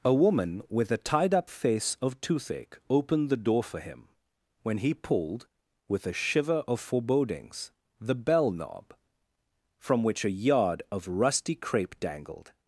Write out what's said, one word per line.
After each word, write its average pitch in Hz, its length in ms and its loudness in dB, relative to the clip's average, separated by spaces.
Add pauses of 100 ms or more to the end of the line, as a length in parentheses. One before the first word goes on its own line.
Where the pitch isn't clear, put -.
A 127 100 4
woman 120 540 2
with 113 240 0
a 117 60 2
tied 165 360 2
up 185 140 2
face - 540 -2
of 131 200 -2
toothache - 580 -4 (100)
opened 143 400 2
the 135 80 2
door 113 260 2
for - 160 -8
him 69 280 -14 (560)
when 107 160 -2
he 139 140 0
pulled, 95 540 -2 (400)
with 98 200 -2
a 90 60 -4
shiver 156 540 -2
of 120 120 0
forebodings, 117 920 -2 (300)
the 120 140 -2
bell 143 360 2
knob, 78 420 -10 (840)
from 120 280 0
which 110 200 0
a 101 60 2
yard 98 600 2
of 95 180 -6
rusty 127 460 0
crape - 440 -4
dangled. 76 540 -8 (160)